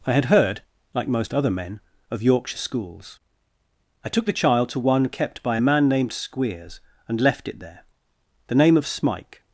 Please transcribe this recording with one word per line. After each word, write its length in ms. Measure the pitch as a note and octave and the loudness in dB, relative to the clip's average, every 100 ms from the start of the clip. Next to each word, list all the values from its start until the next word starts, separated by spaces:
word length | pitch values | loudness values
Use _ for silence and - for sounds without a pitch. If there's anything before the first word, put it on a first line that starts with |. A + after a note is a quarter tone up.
| - | 0
I 60 | |
had 120 | B2+ | 0
heard, 360 | B2+ G3 G#2 G#2+ _ _ _ | 4 4 4 -4 _ _ _
like 120 | B2 C3+ | -6 -2
most 260 | A#2 A2 | -2 0
other 180 | C3+ C#3 | -2 -2
men, 280 | F#2 F2+ G#2 _ _ _ | -4 -6 -12 _ _ _
of 140 | G#2+ | 0
Yorkshire 340 | A#2+ B2+ - - | 2 2 0 -12
schools. 640 | - B2+ F#2 F2 - - _ _ _ _ _ _ _ _ | -6 -6 -8 -14 -20 -20 _ _ _ _ _ _ _ _
I 60 | - | -4
took 180 | A3+ A3 | -2 -2
the 60 | |
child 380 | - D#3 A#2+ B2 | 0 2 2 0
to 100 | C3 | 0
one 300 | B2+ C3 C3 | 2 2 0
kept 320 | - D3 - | -2 -6 -4
by 160 | B2 A2+ | -4 0
a 40 | |
man 280 | B2+ D3 C#3+ | 2 4 2
named 260 | C3+ B2 | 2 -2
Squeers, 680 | - - C3 B2 E2+ E2 - _ _ - | -6 -10 -6 -6 -6 -14 -18 _ _ -8
and 120 | A2+ | 0
left 280 | C3+ - - | 0 0 -10
it 120 | - | -12
there. 240 | E2+ F2+ _ _ _ _ _ _ - | -16 -18 _ _ _ _ _ _ 0
the 80 | |
name 220 | B2+ D#3 E3 | 4 6 4
of 80 | |
Smike. 560 | C#3+ - C#3 F2+ - - _ | 2 -4 -4 -4 -12 -20 _